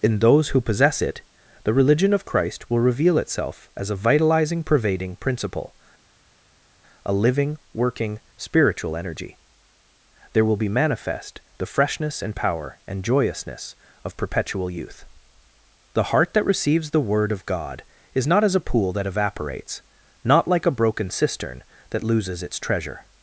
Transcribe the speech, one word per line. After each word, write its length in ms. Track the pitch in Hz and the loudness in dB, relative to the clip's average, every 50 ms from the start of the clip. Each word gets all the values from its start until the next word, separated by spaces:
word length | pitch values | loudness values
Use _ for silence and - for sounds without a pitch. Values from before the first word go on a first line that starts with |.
| 104 | 2
In 140 | 110 110 | 2 2
those 320 | 104 110 113 139 156 156 - | 4 6 6 6 6 4 2
who 120 | - 131 | 0 0
possess 380 | - - 104 107 131 151 - - | 2 0 2 2 2 2 2 0
it, 220 | 85 67 - - - _ _ _ _ _ - - - | -4 -4 -4 -8 -16 _ _ _ _ _ -20 -4 -2
the 120 | 107 113 | 2 4
religion 360 | 131 135 135 151 156 185 202 | 4 6 6 4 4 4 2
of 140 | 202 190 - | 2 0 0
Christ 460 | - - 104 85 87 - - - - | -2 -2 -2 -2 -2 -6 -8 -6 -2
will 80 | 120 120 | 0 2
reveal 400 | 120 127 120 127 156 175 170 131 | 4 2 2 4 2 4 4 2
itself 500 | - - - - 78 69 - - - _ _ | 0 -2 -4 -4 -4 -6 -8 -12 -20 _ _
as 140 | - 98 95 | -8 -4 -4
a 40 | 104 | -4
vitalizing, 680 | 92 98 113 135 151 160 156 160 160 160 151 170 170 160 | 0 2 2 4 4 4 4 4 2 0 0 -2 -6 0
pervading 520 | - 156 131 107 104 95 90 92 92 90 | 2 2 2 2 0 -2 -2 -4 -8 -10
principle, 600 | - - 135 127 123 - 90 - 78 - - _ _ _ _ _ _ _ _ _ _ _ _ _ _ _ _ _ _ _ _ _ _ _ _ _ _ _ | -6 -4 -4 -4 -2 -6 -6 -6 -8 -8 -10 _ _ _ _ _ _ _ _ _ _ _ _ _ _ _ _ _ _ _ _ _ _ _ _ _ _ _
a 80 | 98 101 | -2 0
living, 460 | 101 107 123 127 139 143 147 151 - _ _ - | 2 2 2 2 2 -2 -2 -4 -10 _ _ -4
working, 460 | 107 123 123 - - 113 107 107 107 _ _ _ | -2 -2 -2 0 -2 -6 -6 -6 -10 _ _ _
spiritual 600 | - - - - 165 151 107 95 - - 82 78 | -18 -16 0 2 4 4 4 2 0 -6 -6 -6
energy. 400 | 82 87 92 80 - - - - _ _ _ _ _ _ _ _ _ _ _ _ _ _ _ _ _ - - - | -6 -6 -8 -8 -10 -12 -14 -16 _ _ _ _ _ _ _ _ _ _ _ _ _ _ _ _ _ -20 -2 0
There 120 | 110 110 | 2 2
will 120 | 110 110 | 2 2
be 120 | 101 110 98 | 0 0 0
manifest 760 | 101 123 151 156 123 - - 92 - - - - _ - _ _ _ _ | 2 2 2 2 0 -2 -4 -6 -6 -6 -8 -14 _ -18 _ _ _ _
the 80 | 92 | -8
freshness 560 | - - - 139 143 - - 156 151 - - - | -2 2 0 2 2 0 -4 -4 -6 -4 -6 -8
and 120 | 104 107 | -8 -6
power 440 | - - 98 85 82 76 69 - _ _ | -2 -2 -2 -2 -2 -6 -10 -12 _ _
and 180 | - 98 98 92 | -8 -8 -6 -2
joyousness 680 | 110 127 143 123 95 80 - - - 62 - - - - _ _ _ _ _ _ | 0 2 2 2 0 -2 -6 -10 -12 -12 -12 -14 -16 -18 _ _ _ _ _ _
of 140 | 95 - | -10 -6
perpetual 540 | - 104 - - 120 110 - - 98 92 90 | -6 -6 -2 -2 -2 -2 -2 -4 -4 -4 -4
youth. 340 | 90 87 65 - - - - - - - _ _ _ _ _ _ _ _ _ _ _ _ _ _ _ | -6 -8 -10 -10 -14 -20 -20 -20 -20 -20 _ _ _ _ _ _ _ _ _ _ _ _ _ _ _
The 160 | 113 104 - | -2 -2 2
heart 240 | - 123 170 - - | 2 2 2 2 0
that 120 | 214 214 | 0 2
receives 440 | - 190 - - 147 156 165 156 151 | 2 0 0 0 0 0 0 0 0
the 120 | - 156 | 0 0
word 300 | 131 101 104 107 107 101 | 2 2 2 2 2 0
of 140 | 107 92 - | -2 -4 -4
God 380 | - 95 85 78 71 67 - - _ _ _ _ _ _ | -4 -4 -4 -4 -8 -10 -12 -16 _ _ _ _ _ _
is 100 | 135 123 | -2 2
not 180 | 143 170 202 214 | 4 4 4 4
as 120 | 202 180 | 4 2
a 60 | 185 | 0
pool 300 | - - - 117 98 92 92 | 0 2 2 2 2 2 0
that 140 | 101 95 | -2 -4
evaporates, 760 | 98 87 104 104 101 - - 78 73 65 - - - - - _ _ _ _ _ _ _ _ - | -2 0 0 -2 -2 -2 -4 -6 -6 -6 -8 -10 -12 -14 -14 _ _ _ _ _ _ _ _ 2
not 220 | 117 135 165 - | 4 4 4 4
like 180 | - 180 170 - | 2 0 2 2
a 60 | 175 | 0
broken 400 | 139 117 117 113 107 - 101 92 | 2 2 0 0 0 -2 -6 -6
cistern 520 | - - 147 147 - - - 69 64 64 - _ - - - _ | -2 -2 -2 -2 -2 -6 -8 -10 -10 -14 -18 _ -20 -20 -12 _
that 120 | - 110 113 | -6 -4 0
loses 380 | 110 113 113 98 95 90 87 | 0 0 0 0 -2 -6 -8
its 180 | 90 - - - | -8 -10 -10 -10
treasure. 460 | - - 107 87 80 78 58 - - _ _ _ | -4 -4 -4 -4 -4 -8 -12 -14 -18 _ _ _